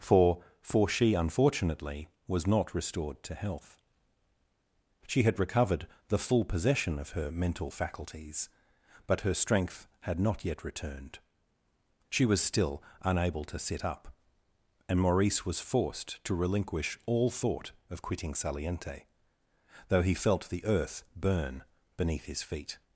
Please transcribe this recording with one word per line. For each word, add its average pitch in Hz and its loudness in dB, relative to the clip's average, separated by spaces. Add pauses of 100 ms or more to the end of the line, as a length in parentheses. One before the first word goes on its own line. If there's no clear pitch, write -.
For 90 6 (200)
for 104 2
she, 113 4
unfortunately, 80 0 (200)
was 90 0
not 101 2
restored 80 -6
to - -10
health. 90 -8 (1300)
She - 2
had 107 4
recovered 95 2 (220)
the 104 2
full 120 2
possession 92 0
of 71 -8
her 76 -4
mental 85 -2
faculties, 78 -8 (560)
but 95 0
her 92 2
strength - 0 (140)
had 85 -2
not 104 0
yet 80 -4
returned. 69 -10 (920)
She - 2
was 104 4
still 73 0 (220)
unable 87 2
to - -8
sit - -6
up; - -8 (800)
and 90 4
Maurice 92 2
was 90 -4
forced - -4
to - -2
relinquish 90 -2
all 117 2
thought - -4 (200)
of 87 -10
quitting 82 -6
Saliente, 76 -6 (840)
though 92 6
he 90 2
felt 98 2
the 90 -6
earth 95 0 (120)
burn 80 0 (320)
beneath 82 -2
his 73 -8
feet. - -10 (160)